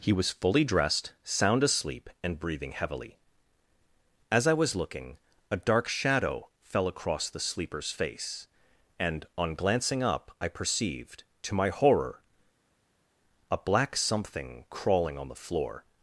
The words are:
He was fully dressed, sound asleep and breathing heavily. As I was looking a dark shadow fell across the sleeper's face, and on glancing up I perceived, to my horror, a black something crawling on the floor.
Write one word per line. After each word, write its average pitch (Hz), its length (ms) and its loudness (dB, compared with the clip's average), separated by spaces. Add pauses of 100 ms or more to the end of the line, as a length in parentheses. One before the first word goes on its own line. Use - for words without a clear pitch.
He 110 100 2
was 92 200 2
fully 113 320 2
dressed, 87 500 0 (100)
sound 110 400 2
asleep - 460 -2 (140)
and 87 160 -4
breathing 76 320 -6
heavily. 65 480 -8 (1120)
As 120 160 4
I 160 60 6
was 156 220 2
looking 67 420 -6 (340)
a 104 60 0
dark 113 300 2
shadow 98 640 -2 (160)
fell 95 220 0
across 85 420 -2
the - 100 -10
sleeper's - 520 -6
face, - 560 -6 (520)
and 82 280 -2 (100)
on 85 160 0
glancing 113 480 0
up 104 300 -2 (100)
I 87 60 -4
perceived, 82 760 -4 (200)
to - 120 -6
my 95 140 2
horror, 90 540 4 (1300)
a 90 60 0
black 113 380 2
something 71 720 -4
crawling 85 480 2
on 69 120 -8
the - 80 -12
floor. 64 480 -4 (180)